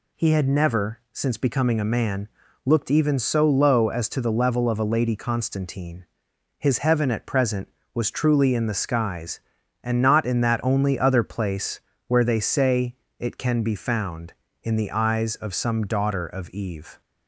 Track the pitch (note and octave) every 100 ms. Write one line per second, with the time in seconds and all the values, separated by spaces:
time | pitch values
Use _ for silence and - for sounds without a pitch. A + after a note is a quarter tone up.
0 | _ _ E3 D#3 C3+ C#3 D3+ A#2 G#2 A2
1 | _ - C3+ A#2+ C3 C#3 B2 A2+ G#2 A#2+
2 | A2+ G2 G2+ _ _ _ - D3+ - D3+
3 | D3 C#3 - D#3 D#3 C3+ C#3+ B2 A2 G2+
4 | A2+ - A#2 A2 B2 A#2+ A#2+ G#2+ G#2+ A2+
5 | A#2 G#2+ - A#2 - G2+ F2+ - F2 E2+
6 | - _ _ _ _ _ C#3+ B2+ D#3 D#3
7 | C#3+ A2+ - C3+ A#2 G2+ - _ _ A#2+
8 | A2+ - D3+ D3 C#3 A#2+ A2 G2+ - A#2
9 | G#2+ F2 E2 - _ _ _ _ B2 B2
10 | C3 D3+ B2 B2 A#2+ A#2 C3 C3+ C#3 C#3
11 | C3 B2+ - - G#2+ G2 - - _ _
12 | _ B2 A#2 A2+ - - C3 B2+ B2 -
13 | _ _ F3+ - B2+ A#2+ A2+ G#2 - A#2
14 | F#2+ E2 E2 - _ _ A2+ A2 G#2+ A2
15 | A2 A2 A2+ - G#2+ - A#2+ A2+ G#2 G#2
16 | G#2 F#2+ E2 F#2 F2 G2 F#2+ D#2+ D2+ -
17 | _ _